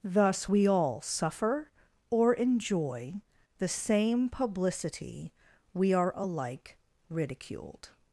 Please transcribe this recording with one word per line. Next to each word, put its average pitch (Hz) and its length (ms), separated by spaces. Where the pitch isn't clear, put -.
Thus 190 460
we 202 180
all 165 360
suffer 226 680
or 233 240
enjoy 175 800
the 185 100
same 233 600
publicity 180 1040
we 185 200
are 180 240
alike 156 600
ridiculed. - 800